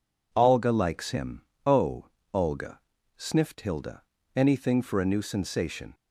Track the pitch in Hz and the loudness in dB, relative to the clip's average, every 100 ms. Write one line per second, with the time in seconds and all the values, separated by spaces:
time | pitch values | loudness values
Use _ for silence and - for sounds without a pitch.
0 | _ _ _ 113 123 127 120 113 87 80 | _ _ _ 4 6 6 4 2 0 -2
1 | - - 65 62 _ _ 139 135 78 62 | -6 -6 -6 -12 _ _ 2 2 2 -6
2 | - _ _ 98 82 71 71 - _ _ | -16 _ _ -2 0 -2 -10 -16 _ _
3 | _ _ - 160 151 - 104 78 - - | _ _ -2 0 0 -6 -6 -6 -8 -14
4 | _ _ _ 131 135 135 131 123 120 104 | _ _ _ 0 2 2 0 0 0 0
5 | 92 101 - 104 87 - 85 - 55 53 | 0 -2 -2 -6 -4 -4 -4 -8 -14 -18
6 | _ | _